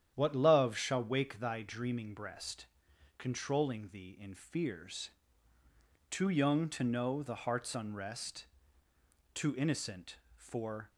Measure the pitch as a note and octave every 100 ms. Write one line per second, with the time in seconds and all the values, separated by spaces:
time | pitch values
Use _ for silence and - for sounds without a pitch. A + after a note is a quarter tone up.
0 | _ - D3+ C#3+ D3+ D3+ B2+ G#2+ - B2+
1 | A2 C3 C3+ G2+ A#2+ A2+ G2+ A2 B2 A#2+
2 | G#2+ G2+ G2+ - - - - _ _ _
3 | - - C3 A#2+ - C#3+ D3 A2 G#2 G#2
4 | F#2 G2 G2+ F#2 - E3 D#3 E2+ F2+ -
5 | - _ _ _ _ _ - _ _ _
6 | _ - F#3+ D#3+ C#3 D3 D#3+ - B2 A#2+
7 | B2 C#3+ C#3+ A2 - A#2+ - B2 G#2+ G#2
8 | G2 A#2+ - - - - _ _ _ _
9 | _ _ _ - D3+ B2+ D#3 C#3 - F#2+
10 | E2+ - _ - - A#2+ A2 G#2+ G#2+